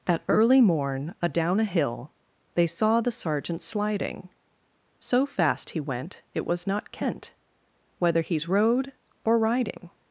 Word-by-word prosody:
At 170 Hz, -2 st, +1 dB
early 245 Hz, +5 st, +6 dB
morn, 145 Hz, -, +1 dB
adown 175 Hz, +2 st, +1 dB
a 220 Hz, -, +3 dB
hill, 150 Hz, -, -2 dB, 0.4 s
They 175 Hz, -1 st, +4 dB
saw 215 Hz, +7 st, +2 dB
the 245 Hz, -, 0 dB
sergeant 165 Hz, -3 st, -3 dB
sliding; 210 Hz, -3 st, -3 dB, 0.7 s
So 255 Hz, +2 st, +2 dB
fast 175 Hz, -, 0 dB
he 160 Hz, -, -3 dB
went, 140 Hz, +4 st, -6 dB
it -, -, -2 dB
was 175 Hz, +1 st, -2 dB
not 200 Hz, +2 st, -2 dB
ken't -, -, -5 dB, 0.7 s
Whether 170 Hz, -2 st, +3 dB
he's 165 Hz, -1 st, -2 dB
rode, 235 Hz, +8 st, +2 dB, 0.3 s
or 230 Hz, +1 st, +4 dB
riding. 225 Hz, -6 st, -1 dB
180 Hz, 145 wpm, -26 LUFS, 165-220 Hz, 0.7 s, early